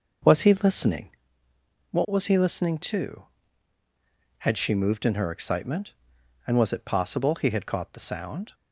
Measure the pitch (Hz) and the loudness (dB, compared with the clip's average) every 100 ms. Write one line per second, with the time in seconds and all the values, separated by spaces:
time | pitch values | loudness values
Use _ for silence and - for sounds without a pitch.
0 | _ _ 156 156 202 196 196 - 113 76 | _ _ 6 6 6 4 2 2 0 -2
1 | - _ _ _ _ _ _ _ _ 170 | -10 _ _ _ _ _ _ _ _ -2
2 | - 196 - 190 180 - 175 156 - 202 | 0 0 2 2 2 0 -2 -2 -4 -4
3 | 139 - - _ _ _ _ _ _ _ | -6 -10 -20 _ _ _ _ _ _ _
4 | _ _ _ _ - 110 - 101 98 107 | _ _ _ _ -2 -2 -2 0 0 0
5 | 120 104 90 85 - 90 - 165 202 _ | -2 0 -4 -4 -2 -2 -4 -8 -8 _
6 | _ _ _ _ - 120 110 - - 98 | _ _ _ _ -2 2 2 -2 -2 -2
7 | 90 127 135 160 - 104 - 92 95 - | 0 0 -2 0 -2 -2 -4 -6 -6 -6
8 | - 85 90 139 220 _ _ | -6 -6 -8 -10 -10 _ _